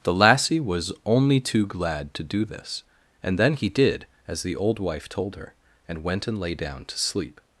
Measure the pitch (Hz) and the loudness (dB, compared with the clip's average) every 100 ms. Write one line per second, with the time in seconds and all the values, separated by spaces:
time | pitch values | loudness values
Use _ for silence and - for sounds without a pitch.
0 | - 92 107 135 - 160 123 87 87 - | 0 6 6 6 4 0 0 -2 -4 -6
1 | - 123 139 135 127 113 101 101 85 76 | 2 4 4 2 2 0 0 -2 -2 -2
2 | 73 - 78 101 110 - - - _ _ | -6 -10 -4 -2 -4 -6 -12 -12 _ _
3 | _ _ - 92 123 156 101 - 127 - | _ _ -4 2 2 4 0 4 4 2
4 | - _ - 82 92 82 101 110 92 76 | -10 _ -10 -6 -4 0 0 0 -2 -4
5 | - - 98 - - _ _ _ - 85 | -6 -4 -4 -6 -16 _ _ _ -10 -6
6 | 85 95 - 107 87 82 78 69 - - | -2 -2 -2 -4 -4 -4 -6 -8 -10 -6
7 | - 101 71 - _ _ | -2 -2 -6 -10 _ _